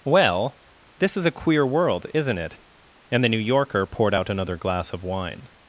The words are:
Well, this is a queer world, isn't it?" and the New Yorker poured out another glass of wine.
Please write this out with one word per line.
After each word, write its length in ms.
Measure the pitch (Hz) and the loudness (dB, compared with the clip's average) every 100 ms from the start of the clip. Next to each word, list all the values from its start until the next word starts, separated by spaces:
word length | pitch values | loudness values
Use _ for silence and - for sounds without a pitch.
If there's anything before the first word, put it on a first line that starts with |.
Well, 540 | 139 180 135 87 123 - - - - - | 4 4 4 2 -2 -6 -20 -20 -20 -2
this 160 | 190 | -2
is 100 | 202 | 0
a 60 | 170 | -2
queer 340 | - - 151 | 0 0 2
world, 420 | 135 147 170 90 - | 2 2 0 -2 -2
isn't 240 | 156 139 95 | -2 0 -2
it?" 200 | 82 - - - - _ - | -4 -10 -20 -20 -20 _ -2
and 120 | 123 | 2
the 60 | 120 | 2
New 80 | 113 | 2
Yorker 480 | 110 135 139 101 | 2 0 2 0
poured 300 | 95 - 107 | -2 0 2
out 160 | 98 95 | 2 0
another 260 | 98 92 87 | -2 -4 -4
glass 380 | 95 90 85 | -2 -4 -4
of 100 | 87 | -8
wine. 460 | 92 95 90 52 135 - | -6 -6 -6 -10 -18 -20